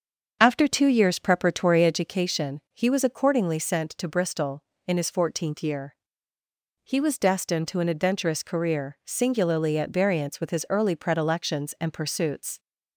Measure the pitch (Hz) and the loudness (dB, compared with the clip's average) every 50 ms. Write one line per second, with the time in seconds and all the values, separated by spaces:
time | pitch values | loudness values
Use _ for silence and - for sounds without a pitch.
0 | _ _ _ _ _ _ _ _ 220 254 - - 302 277 - - 277 277 254 233 | _ _ _ _ _ _ _ _ 4 4 6 4 2 2 4 2 4 4 6 6
1 | 208 180 175 - - - 180 - - 175 170 - - 175 170 165 170 165 160 - | 4 4 2 0 2 0 0 4 2 0 0 2 2 4 6 6 6 4 2 0
2 | 170 - - 190 180 180 - - 151 139 139 151 _ _ _ - 233 240 269 269 | -6 -4 -4 -4 -4 -2 -2 -4 -4 -6 -6 -10 _ _ _ -2 0 2 2 2
3 | 269 247 _ - - 277 285 233 196 165 160 156 - - 185 165 156 160 - - | 2 0 _ 2 0 2 2 2 0 0 -2 -2 -2 -2 -2 -2 -2 -6 -8 -8
4 | - 160 - 180 185 - - - 151 139 139 147 _ _ _ _ _ - 180 175 | -8 -4 -2 -2 -2 -2 -4 -4 -4 -4 -4 -10 _ _ _ _ _ -2 -2 0
5 | 170 - - 185 175 156 - - 170 151 147 - - 151 147 139 135 139 _ _ | -2 -2 0 0 -2 0 -2 -4 -4 -4 -4 -4 -4 -4 -4 -4 -8 -12 _ _
6 | _ _ _ _ _ _ _ _ _ _ _ _ _ _ _ _ _ _ - 269 | _ _ _ _ _ _ _ _ _ _ _ _ _ _ _ _ _ _ -2 0
7 | 285 311 269 - - 185 190 185 - - 175 160 160 - - 185 170 170 165 151 | 0 0 0 2 2 2 2 2 -2 -2 -2 -2 -2 -2 -2 -2 0 0 0 0
8 | - 185 196 - - 170 156 - - - - 165 170 170 160 147 139 139 - _ | 0 0 0 0 -2 -2 -2 -2 -6 -6 -4 -4 -2 0 -2 -2 -4 -8 -12 _
9 | _ - - - 247 254 254 233 185 170 165 160 160 156 151 156 151 - - 180 | _ -10 -4 -2 0 0 2 0 0 0 0 0 0 0 0 -2 -2 -2 0 0
10 | 190 202 185 156 143 143 - - 165 - 170 160 - _ - 208 220 202 170 - | 0 2 0 0 -2 -4 -6 -8 -6 -4 -4 -4 -2 _ -2 0 0 0 -2 -2
11 | - 180 160 160 156 156 160 170 - - 165 143 147 147 - _ 165 160 - - | -2 -2 0 0 0 0 -2 -2 -2 -4 -4 -4 -4 -8 -8 _ -6 -6 -4 -4
12 | 156 147 - - 175 151 139 - - - - - _ _ _ _ _ _ _ | -6 -6 -2 -2 -2 -2 -2 -6 -10 -12 -12 -12 _ _ _ _ _ _ _